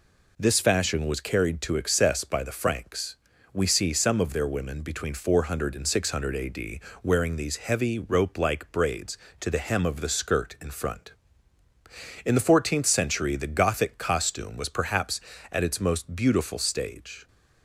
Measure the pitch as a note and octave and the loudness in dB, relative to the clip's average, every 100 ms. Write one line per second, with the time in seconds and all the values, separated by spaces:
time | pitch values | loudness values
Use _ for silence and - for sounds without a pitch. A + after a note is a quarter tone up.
0 | _ _ _ - A2+ - A#2 F#2 F2+ D#2+ | _ _ _ 2 2 4 4 4 2 0
1 | D2+ D2 - G2+ F2 D#2+ - D#2 - - | 0 -2 0 2 2 0 -2 -2 0 4
2 | F#2 - - C#2+ C2+ - - C#2+ - - | 4 2 -2 -4 -4 -2 -2 -2 -8 -10
3 | - - _ _ _ F#2+ F#2+ - F2 D2+ | -10 -12 _ _ _ -2 2 2 2 2
4 | A2+ A2+ E2 D2+ C#2+ C#2 C2 D2 D2+ D#2 | 2 2 2 0 0 -2 -6 -8 -8 -6
5 | D#2 C#2 - F2 D#2+ D#2+ D2 C2+ C#2 - | -6 -4 2 2 2 -2 -2 -2 -2 -2
6 | - D2 C#2 C2+ C2 B1+ A1 B1+ - - | -2 -4 -4 -4 -6 -8 -10 -12 -16 -8
7 | F2+ F2 E2+ D#2+ D2 - - A#2 A#2+ A2+ | 2 2 2 -2 -4 -6 -2 0 0 -2
8 | F2+ F#2 F#2+ - E2 D2+ - E2+ D#2 A#1 | 2 2 2 2 0 0 -4 0 0 0
9 | - - - _ F2 D#2 - A2 F2 C#2+ | -10 -14 -16 _ -4 -4 0 0 0 -2
10 | D2 - - D2+ - - C#2+ - C#2+ A1 | -2 -2 2 0 0 -12 -14 -6 -6 -6
11 | - - _ _ _ _ _ _ - - | -16 -20 _ _ _ _ _ _ -20 -18
12 | - - - B2 - D#3+ - D3+ C#3 - | -16 -8 2 2 8 6 6 0 2 2
13 | D2+ - C#2+ C#2+ D2 D#2 F#2+ A2+ - - | 0 0 -2 -2 -2 2 2 2 -2 -2
14 | - E2+ - - G1+ A#1 C#2+ - F2 G2+ | -2 0 0 -4 -10 -8 -6 -4 -2 -2
15 | - - - - - F2+ F2 - F#2+ E2 | -2 -6 -10 -20 -8 -2 -2 0 0 0
16 | - F2 B2+ G2+ - - - - - A#1+ | -4 0 2 2 0 -4 -4 -2 -6 -10
17 | - - - _ _ _ | -18 -18 -20 _ _ _